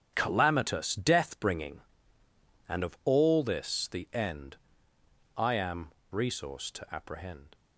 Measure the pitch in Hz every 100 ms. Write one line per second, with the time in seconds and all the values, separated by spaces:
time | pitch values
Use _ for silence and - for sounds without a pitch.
0 | _ - - 98 151 147 113 85 - -
1 | 117 170 - - 104 85 73 71 - _
2 | _ _ _ _ _ _ - 87 87 -
3 | - 135 160 160 120 85 - - - 92
4 | - 120 101 76 67 - _ _ _ _
5 | _ _ _ - 113 113 90 87 78 _
6 | _ 98 123 - 71 69 - - - 76
7 | - 80 90 73 73 - _